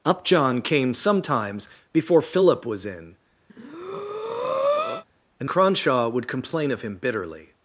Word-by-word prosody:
Upjohn 165 -7 +3
came 130 -5 +1
sometimes 125 - 0 0.2
before 160 0 +4
Philip 185 -1 +3
was 105 -1 -5
in, 85 -2 -14 2.2
and - - -6
Cronshaw 180 -10 +3
would 120 +1 -4
complain 145 +3 -3
of 125 - -4
him 105 -4 -8
bitterly. - - -6
130 Hz, 110 wpm, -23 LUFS, 115-175 Hz, 2.2 s, before